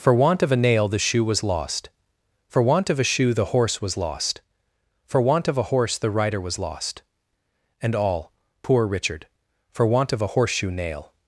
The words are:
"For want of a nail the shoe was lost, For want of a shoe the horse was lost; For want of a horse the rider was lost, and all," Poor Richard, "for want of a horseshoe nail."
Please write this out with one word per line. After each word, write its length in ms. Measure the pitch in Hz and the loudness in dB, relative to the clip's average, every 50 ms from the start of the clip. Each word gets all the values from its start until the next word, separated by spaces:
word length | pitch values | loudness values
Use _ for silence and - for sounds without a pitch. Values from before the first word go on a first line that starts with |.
"For 140 | - 131 123 | 4 4 4
want 260 | 117 135 160 180 180 | 6 4 4 4 2
of 100 | 185 147 | 2 2
a 60 | 131 | 2
nail 300 | 123 120 123 117 110 104 | 2 4 4 4 2 2
the 100 | 101 104 | 0 0
shoe 260 | 101 - - - 120 113 | -2 -2 0 0 0 0
was 200 | 110 110 - - | 0 -2 -2 0
lost, 480 | 101 92 82 71 - - - - - _ _ _ _ _ _ _ _ _ _ _ | -2 -2 -2 -4 -6 -8 -10 -10 -12 _ _ _ _ _ _ _ _ _ _ _
For 160 | _ - 135 117 | _ 0 2 4
want 260 | 120 147 185 196 - | 4 2 2 0 0
of 120 | 160 135 | 0 0
a 80 | 127 - | 0 -2
shoe 240 | - - 131 123 117 | 0 0 2 2 2
the 180 | 113 104 - | 0 -2 0
horse 300 | - 127 117 107 - - | 2 0 2 0 -2 -6
was 160 | 107 95 - | -6 -6 -4
lost; 440 | 101 87 80 73 - - - - - _ _ _ _ _ _ _ _ _ _ _ _ _ | -4 -4 -4 -4 -6 -6 -6 -6 -8 _ _ _ _ _ _ _ _ _ _ _ _ _
For 160 | _ - 131 | _ 0 2
want 280 | 120 127 147 170 160 170 | 4 4 2 2 0 0
of 80 | 147 | -2
a 180 | 131 117 - 139 | -2 -2 0 0
horse 220 | 131 117 110 - | 0 0 0 -2
the 120 | - - 110 | -4 -2 -2
rider 300 | 101 110 107 110 104 101 | 0 0 0 0 -2 -4
was 180 | 90 90 85 | -6 -6 -6
lost, 460 | - 95 80 78 - - - - - _ _ _ _ _ _ _ _ _ _ _ _ _ _ _ _ - | -6 -6 -8 -8 -8 -10 -10 -10 -14 _ _ _ _ _ _ _ _ _ _ _ _ _ _ _ _ -4
and 140 | 117 113 | -2 0
all," 340 | 107 104 98 90 82 82 - _ _ _ _ _ _ - | 0 0 0 0 -2 -6 -10 _ _ _ _ _ _ 0
Poor 240 | - 131 123 113 | 2 2 4 4
Richard, 400 | 101 98 90 - - 80 82 - _ _ _ _ _ _ _ _ _ _ | 0 -2 -4 -4 -6 -8 -8 -14 _ _ _ _ _ _ _ _ _ _
"for 120 | - 120 | 0 2
want 280 | 110 117 127 139 - 135 | 2 4 2 2 0 -2
of 80 | 107 | -4
a 180 | 107 98 - 127 | -4 -2 0 0
horseshoe 320 | 120 - - - - 95 | 0 0 -2 -4 -4 -4
nail." 420 | 90 90 87 82 78 71 71 _ _ _ _ | -4 -4 -6 -6 -6 -8 -12 _ _ _ _